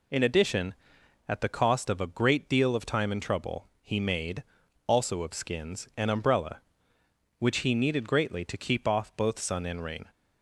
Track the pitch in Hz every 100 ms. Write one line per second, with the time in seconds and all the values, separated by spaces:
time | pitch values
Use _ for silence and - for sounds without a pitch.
0 | _ 135 123 180 196 101 90 - _ _
1 | _ _ - 110 139 - 117 127 - 92
2 | 87 - 120 143 - 131 131 117 - 113
3 | 104 101 - 95 85 82 _ _ - 104
4 | 98 87 80 95 - _ _ _ - 120
5 | - 90 82 - - 85 80 95 - -
6 | 107 107 135 117 78 - _ _ _ _
7 | _ _ _ _ 120 - 135 117 135 151
8 | 110 113 - 87 87 - - 123 113 107
9 | 107 - 110 - - 90 87 87 82 80
10 | - _ _ _